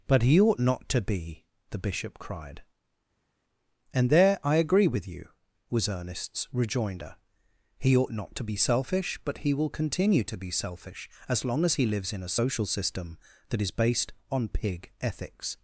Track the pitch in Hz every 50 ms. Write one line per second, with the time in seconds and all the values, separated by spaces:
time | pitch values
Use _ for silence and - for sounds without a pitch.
0 | _ - 135 127 113 127 151 180 208 226 - - 123 127 127 - - - - 123
1 | 98 - 104 90 82 82 80 - _ _ _ _ _ _ - 95 90 104 92 -
2 | - 101 _ - - - 98 82 78 73 - - - _ _ _ _ _ _ _
3 | _ _ _ _ _ _ _ _ _ _ _ _ _ _ _ _ _ _ - 131
4 | 127 120 147 170 190 196 196 - - 143 151 160 165 156 185 202 208 156 117 104
5 | 87 95 82 - - - _ _ _ _ _ _ _ _ 120 117 - 110 98 90
6 | 87 90 92 - - - _ - - _ - 123 120 107 - 127 113 101 92 85
7 | 78 73 - _ _ _ _ _ _ _ _ _ _ _ _ _ - 135 131 123
8 | - - 113 107 95 - - - 120 107 107 98 - - 123 127 135 - 185 190
9 | 180 - - - - 151 - - - 147 139 135 156 147 - - 165 151 - -
10 | 190 214 208 135 104 - 110 92 95 90 - - - 95 87 - - 92 - -
11 | - - - - - - 127 - - 123 117 143 170 156 - - 131 110 107 104
12 | 92 - 110 95 92 90 - - 117 135 - - 107 - - 101 - - - 92
13 | 87 82 82 - _ - - _ _ _ - 104 104 95 - - 113 120 120 -
14 | - - - _ _ _ 135 131 120 104 - - - 104 90 87 - - _ _
15 | - 117 - - 92 - _ - - - - _